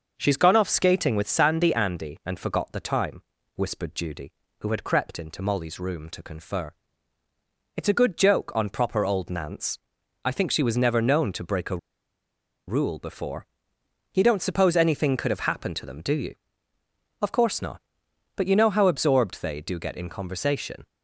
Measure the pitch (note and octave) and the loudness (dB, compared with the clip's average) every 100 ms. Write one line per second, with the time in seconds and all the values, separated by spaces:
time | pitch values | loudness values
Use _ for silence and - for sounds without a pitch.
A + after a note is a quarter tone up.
0 | _ _ - C3+ - A3 G3+ - F3+ F3+ | _ _ 0 4 6 6 2 2 4 4
1 | D3 G#2+ G#2 - D3+ D#3+ E3+ C#3+ G2+ E2+ | 2 0 0 2 2 4 2 2 0 -2
2 | D#2 D#2+ F2 F#2+ G#2 F2+ - G2 - C3 | -6 -8 -6 -4 -2 -2 -2 -8 -2 -2
3 | E2+ C#2+ _ _ _ - F#2 - E2 - | -2 -6 _ _ _ -6 -4 -4 -8 -6
4 | E2 C#2+ C#2 _ _ _ G#2+ G#2+ - D#3 | -6 -8 -12 _ _ _ -4 -4 0 0
5 | - - D#2+ - G2 G2+ E2 - F#2 E2+ | 0 -10 -10 -4 -2 -2 -4 -6 -6 -6
6 | D#2+ - - D#2+ - F#2+ D2+ _ _ _ | -8 -14 -12 -14 -6 -6 -6 _ _ _
7 | _ _ _ _ _ _ _ - - G3 | _ _ _ _ _ _ _ -4 0 4
8 | B3 - F#3+ F#3 - A2 G#2+ - A#2+ A2 | 2 4 4 4 0 -2 -2 0 0 0
9 | G2 F#2+ F2+ F2 D2+ F#2+ - - _ _ | 0 0 -2 -4 -4 -6 -8 -8 _ _
10 | _ _ B2+ C3 F3+ - B2 A#2 B2 A#2 | _ _ -4 -2 0 2 2 2 2 4
11 | A#2 D3 B2+ - F2 F#2+ - F2+ _ _ | 4 2 0 -4 -2 -2 -2 -6 _ _
12 | _ _ _ _ _ _ - A#2+ B2+ D#2 | _ _ _ _ _ _ -4 -2 0 -4
13 | D#2+ - D#2 D2 - _ _ _ _ _ | -8 -6 -6 -6 -10 _ _ _ _ _
14 | _ - A3+ G#3 - F#3 F#3+ E3+ E3 D3+ | _ 2 4 4 0 2 4 4 2 2
15 | C#3+ C3 B2+ G#2 - E2+ G2 D#2+ C#2 C#2 | 0 0 -2 -2 -2 -4 -6 -6 -10 -8
16 | - D3+ F#2+ - _ _ _ _ _ _ | -4 -2 -4 -10 _ _ _ _ _ _
17 | _ _ A3+ - A#3 - E2 - _ _ | _ _ -2 2 0 0 -8 -10 _ _
18 | _ _ _ - F#3 G3 A3 F#3+ G3 D3+ | _ _ _ -4 2 4 4 4 2 4
19 | D3+ C3+ G#2+ - E2 D2 D#2 F2 D2+ C#2 | 2 4 2 -2 -6 -6 -4 -4 -4 -6
20 | F2 - F#2 F#2 C#3+ C#3+ - - - _ | -8 -6 -8 -2 -2 -2 -6 -12 -16 _